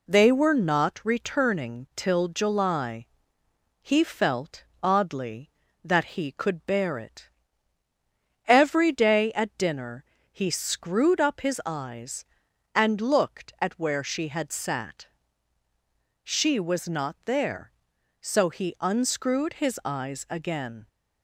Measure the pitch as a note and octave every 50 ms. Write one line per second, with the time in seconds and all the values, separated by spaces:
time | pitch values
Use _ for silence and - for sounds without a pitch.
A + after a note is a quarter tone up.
0 | _ - E3+ G#3 G#3 A#3+ C4 C4 D4+ D#4 D#4 C4+ F#3+ D#3 D3+ D3 D3 F3+ _ -
1 | - G#3+ A#3 A#3 _ - - D4 C4+ A#3+ G#3 D#3+ C3 A#2 A#2 A#2+ C3 _ _ -
2 | - G3 F3+ F3 F3+ F3 E3+ - G#3+ G#3+ G#3 G#3 G3 F#3 E3+ D3 C3 A#2 A2+ A2+
3 | A#2 _ _ _ _ _ _ _ _ _ _ _ _ _ _ _ _ - C#4 D4+
4 | E4 - - - G#3 D#3 C3 A#2+ C#3+ - - - _ _ _ _ - F#3 F#3+ G3+
5 | G#3 E3 - C3 B2+ A#2 A2 A2+ D3 _ _ _ _ _ _ _ _ D#3+ F3+ E3+
6 | - - - - D#3 C#3 - - - G#3 F3+ D#3+ _ - G3 G3+ G3 F3 D3 A#2
7 | A2 - _ - - _ _ _ _ _ _ _ _ _ _ _ _ _ _ _
8 | _ _ _ _ _ _ _ _ _ - A#3+ C4 D4+ C#4+ - D#4+ E4 E4 C4+ -
9 | A3 G#3+ G#3+ G#3+ G#3+ A3 - - A3 G#3+ _ - F#3+ E3+ D3+ C3+ B2 A#2+ A#2+ C3
10 | _ _ _ _ _ _ _ - G3 F#3 - - - - - - - F3 F3 A3
11 | C#4 E4+ F#4 E4+ D4+ C#4+ - - - C#4 C4 - - - D#3+ D3 C3+ B2+ A#2 A#2
12 | A#2 C#3 - - - _ _ _ _ _ _ _ _ _ _ G#3 A3 A3 A3 G3
13 | A3 B3 D4 C4+ D#3+ - _ - - - _ _ - - - - D#3+ D3+ C#3+ C#3
14 | C3+ - - - E3 D3+ C3+ E3 D3+ - - - - - D3+ B2 A2 D#2+ - -
15 | - _ _ _ _ _ _ _ _ _ _ _ _ _ _ _ _ _ _ _
16 | _ _ _ _ _ - - - - D#4 C#4+ A3 F3 D#3+ F3+ E3 - F3+ E3 D3+
17 | C#3 C#3+ E3+ _ _ - B3 D4 B3+ D#3+ G2+ F#2 F#2 _ _ _ _ _ _ _
18 | _ _ _ _ - - - G#3+ F#3+ E3 - - G3 F3 - _ - F#3 G3+ A#3+
19 | B3+ - - - - B3+ B3+ C4+ D4 E4+ - - D4+ C4+ - - _ - C#3+ C3+
20 | C3 C3+ C#3 C3 - _ D3+ E3 D3+ F3+ E3 D3 C3 A#2+ A#2 A2 G#2 _ _ _
21 | _ _ _ _